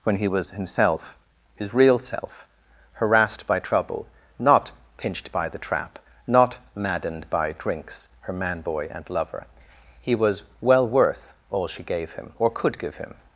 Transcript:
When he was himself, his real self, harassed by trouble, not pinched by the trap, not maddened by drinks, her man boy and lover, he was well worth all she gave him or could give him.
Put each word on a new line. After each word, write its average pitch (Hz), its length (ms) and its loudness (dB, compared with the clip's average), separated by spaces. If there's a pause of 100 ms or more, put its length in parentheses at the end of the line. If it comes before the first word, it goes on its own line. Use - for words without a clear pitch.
When 104 120 2
he 101 120 -2
was 92 240 -2
himself, 95 640 0 (400)
his 104 180 -8
real 127 260 6
self, - 460 -10 (480)
harassed 110 520 2
by 95 140 0
trouble, - 480 -2 (320)
not 131 320 4 (260)
pinched - 340 -8
by 85 180 -2
the 80 80 -10
trap, - 420 -6 (280)
not 123 300 4 (180)
maddened 87 540 -4
by 78 280 -2
drinks, - 500 -6 (140)
her 95 120 -8
man 90 280 -6
boy 80 300 -6
and 80 180 -14
lover, 85 380 -6 (540)
he 123 140 0
was 104 280 0 (180)
well 127 260 4
worth 110 460 0 (180)
all 95 160 -2
she - 160 -12
gave 82 300 -6
him - 260 -14
or 113 100 2
could 123 300 -2
give 76 160 -8
him. - 180 -14 (220)